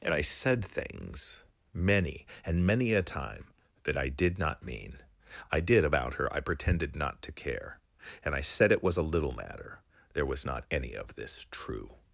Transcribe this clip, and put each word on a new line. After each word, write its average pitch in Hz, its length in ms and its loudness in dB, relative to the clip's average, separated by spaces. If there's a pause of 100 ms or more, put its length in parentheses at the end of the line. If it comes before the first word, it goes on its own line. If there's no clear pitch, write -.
And 82 120 2
I 76 80 2
said 123 440 2
things, - 760 -8 (300)
many 90 520 2 (180)
and 85 220 2
many 113 280 4
a 98 100 4
time, - 500 -8 (300)
that 67 140 -2
I 69 120 0
did 87 280 2
not 82 260 -2
mean. 52 340 -10 (540)
I 76 80 4
did 87 260 6
about 67 300 2
her; - 180 0
I - 60 -2
pretended 82 560 0
not 76 280 -4
to - 80 -8
care, - 480 -8 (440)
and 73 120 -2
I 69 60 -2
said 104 300 6
it - 120 4
was 90 140 2
a 90 40 2
little 78 320 0
matter. - 480 -12 (320)
There 73 120 0
was 67 180 -4
not 64 280 -6
any 64 220 -2
of 50 220 -10
this - 360 -10
true." - 480 -8 (140)